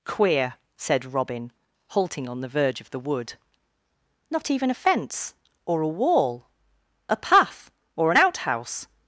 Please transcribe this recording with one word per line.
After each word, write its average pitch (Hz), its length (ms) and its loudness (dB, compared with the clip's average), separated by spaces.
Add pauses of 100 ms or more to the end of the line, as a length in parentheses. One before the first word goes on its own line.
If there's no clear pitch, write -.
"Queer," 143 520 0 (220)
said 131 360 0
Robin 123 400 -4 (360)
halting 175 380 -2
on 123 140 -8
the 131 60 -6
verge 131 340 0
of - 80 -20
the - 80 -8
wood, 127 360 -4 (960)
"not 311 180 -4
even 269 220 0
a 247 40 -2
fence - 640 -2 (300)
or 165 160 0
a 156 80 0
wall: 160 580 0 (640)
a 214 80 0
path - 540 2 (240)
or 160 160 2
an 185 80 4
outhouse. 143 720 0 (200)